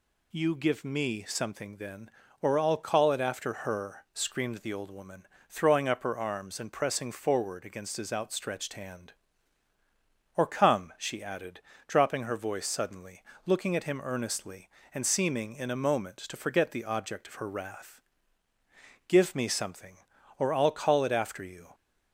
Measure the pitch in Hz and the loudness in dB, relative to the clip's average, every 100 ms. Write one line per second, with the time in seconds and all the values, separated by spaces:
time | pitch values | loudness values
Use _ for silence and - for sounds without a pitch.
0 | _ _ _ 160 160 147 151 135 135 143 | _ _ _ -2 0 2 2 2 -2 -2
1 | 139 107 98 - 113 107 104 101 101 98 | -2 -2 -6 -4 -4 -4 -12 -10 -10 -10
2 | 113 - _ _ 147 143 156 156 - 160 | -16 -20 _ _ 2 4 4 0 4 6
3 | 151 135 127 127 135 107 - 104 98 - | 6 4 0 -2 -4 -4 -2 -2 -4 -10
4 | _ - - - 123 113 113 101 98 98 | _ -6 -4 -2 -4 -4 -6 -6 -8 -12
5 | 95 95 - _ _ - 156 147 135 123 | -16 -18 -20 _ _ 2 6 6 4 2
6 | 123 117 110 101 98 - 110 - 143 - | 0 -2 -2 -2 -6 -10 -10 -2 -2 -2
7 | 127 - - 131 101 90 104 110 101 - | -6 -2 2 2 2 -8 -10 -12 -8 -8
8 | 104 110 113 - - 95 - - 95 90 | -4 -4 -4 -6 -6 -6 -8 -10 -14 -14
9 | 87 - _ _ _ _ _ _ _ _ | -20 -20 _ _ _ _ _ _ _ _
10 | _ _ _ - 160 - 180 107 85 - | _ _ _ 0 2 6 6 6 -2 -10
11 | - 107 101 95 92 90 - - - 151 | -8 -6 -8 -8 -10 -14 -20 -20 0 2
12 | 135 139 117 113 110 98 - - 101 95 | 2 0 -4 -4 -2 -4 -4 -4 -4 -6
13 | 92 92 - - - 185 190 170 147 139 | -18 -20 -20 -14 0 0 2 -2 -2 -6
14 | 135 127 113 - - 95 - - - 139 | -4 -4 -2 -6 -8 -16 -18 -20 -12 -4
15 | 120 - 180 127 107 131 123 127 139 139 | 0 2 2 0 -4 -6 -4 0 2 2
16 | 92 - - - 151 151 156 120 110 110 | -2 -12 -14 -6 0 2 2 -2 -2 -4
17 | 104 101 - - 107 98 95 - - - | -2 -10 -12 -8 -6 -6 -8 -12 -18 -20
18 | _ _ _ _ _ _ _ - - _ | _ _ _ _ _ _ _ -20 -20 _
19 | - 175 175 143 113 - 101 87 95 92 | 6 6 6 0 -2 -2 -4 -8 -18 -20
20 | _ _ - - 135 147 151 - - 147 | _ _ -20 -2 0 4 4 4 4 4
21 | 131 117 107 - 92 90 85 - _ _ | 4 2 0 -6 -12 -14 -20 -20 _ _
22 | _ | _